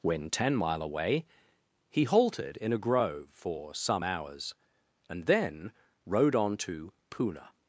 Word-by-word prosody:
When 80 -2 -1
ten 135 - +2
mile 80 -8 0
away, 80 - -1 0.6
he 150 - +3
halted 225 +4 +3
in 110 +2 -2
a - - +3
grove 115 - +1
for 75 0 -8
some - - 0
hours, 75 -6 -4 0.5
and 85 -1 -9
then 75 +1 +2 0.3
rode 130 +9 +4
on 105 -1 +2
to 85 -3 -7 0.2
Poona. - - -4
90 Hz, 140 wpm, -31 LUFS, 80-125 Hz, 0.6 s, rode